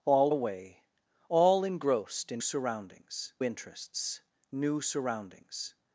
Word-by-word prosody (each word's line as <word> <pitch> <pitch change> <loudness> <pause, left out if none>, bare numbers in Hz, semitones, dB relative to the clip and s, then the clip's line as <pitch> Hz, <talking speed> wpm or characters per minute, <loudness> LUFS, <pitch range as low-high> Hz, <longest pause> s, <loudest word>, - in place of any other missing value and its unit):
All 140 0 +6
away, 95 -10 -2 0.5
all 180 +3 +7
engrossed 170 -8 0
in 115 - -4
surroundings 115 -8 -4
interests, - - -4 0.3
new 145 +2 -1
surroundings. 115 -10 -4
135 Hz, 90 wpm, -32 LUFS, 110-150 Hz, 0.5 s, all